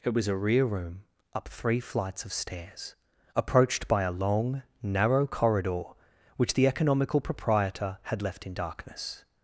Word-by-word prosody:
It 120 - 0
was 115 -3 +2
a 100 - +1
rear 110 +7 +4
room 95 -4 -5 0.3
up - - -5
three 120 0 0
flights 95 -5 -4
of - - -9
stairs, 90 +2 -6 0.4
approached 130 0 +4
by 105 -4 +4
a 90 - 0
long, 105 +8 0 0.2
narrow 110 +8 +3
corridor 95 -8 +1 0.5
which 125 - +3
the 135 0 +6
economical 140 +1 +3
proprietor 100 -5 -1
had 110 -2 -4
left 95 -1 -5
in 95 - -8
darkness. - - -7
105 Hz, 155 wpm, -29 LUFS, 95-125 Hz, 0.5 s, the